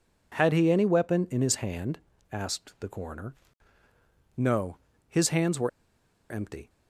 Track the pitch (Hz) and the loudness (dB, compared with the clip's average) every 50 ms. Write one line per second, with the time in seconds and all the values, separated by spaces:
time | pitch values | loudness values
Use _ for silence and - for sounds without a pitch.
0 | _ _ _ _ _ _ - - 156 165 156 165 165 165 170 185 208 202 175 170 | _ _ _ _ _ _ 0 2 2 4 4 4 4 4 4 4 4 4 4 2
1 | 170 - 175 175 180 - 131 123 131 131 117 - - 101 85 85 90 120 160 - | 2 2 0 0 0 0 0 0 0 0 -2 -4 -6 -6 -6 -6 -6 -6 -8 -8
2 | _ _ _ _ _ _ - 104 98 95 - - _ - _ _ - 98 - 104 | _ _ _ _ _ _ -8 -8 -6 -6 -6 -8 _ -20 _ _ -12 -10 -8 -10
3 | 87 82 78 76 95 123 135 _ _ _ _ _ _ _ _ _ _ _ _ _ | -10 -10 -10 -12 -12 -14 -14 _ _ _ _ _ _ _ _ _ _ _ _ _
4 | _ _ _ _ _ _ _ - 127 127 120 107 95 90 87 _ _ _ _ _ | _ _ _ _ _ _ _ -2 0 2 2 2 0 -4 -10 _ _ _ _ _
5 | _ _ - 165 170 - 156 165 165 175 170 135 120 120 _ _ _ _ _ _ | _ _ 0 0 2 2 2 2 2 0 0 0 -2 -2 _ _ _ _ _ _
6 | _ _ _ _ _ _ 117 107 104 - - 67 - _ _ _ _ | _ _ _ _ _ _ -8 -8 -8 -8 -10 -14 -14 _ _ _ _